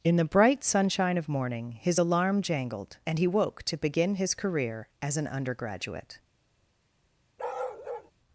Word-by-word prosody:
In 165 +1 +5
the 170 -1 +4
bright 225 - +6
sunshine 190 -3 +3
of 155 - -8
morning 120 -4 -4
his 175 +7 +2
alarm 180 +3 +3
jangled 130 - -4
and 160 0 -2
he 180 - +4
woke 200 +1 0
to 165 - -2
begin 165 +6 +1
his 190 -2 0
career 125 - -3
as 145 +2 -2
an 150 -2 -2
undergraduate. 130 -1 -7
165 Hz, 135 wpm, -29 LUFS, 135-185 Hz, -, bright